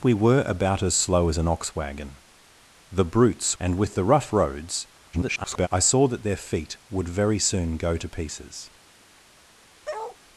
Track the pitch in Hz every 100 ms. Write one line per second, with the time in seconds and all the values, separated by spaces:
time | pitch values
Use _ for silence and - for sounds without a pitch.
0 | 131 107 113 135 - 90 95 98 92 -
1 | - 90 85 78 82 82 - - 71 71
2 | 71 67 _ _ _ _ _ _ _ 90
3 | 87 107 120 - - - 90 90 104 -
4 | 92 147 - 107 78 71 82 - - -
5 | - 85 - - 98 - 90 92 - 131
6 | 135 120 104 92 - 92 78 - _ 95
7 | 87 87 104 104 - 98 85 80 85 82
8 | 85 - 78 - 71 - - - - _
9 | _ _ _ _ _ _ - _ 587 440
10 | 453 - -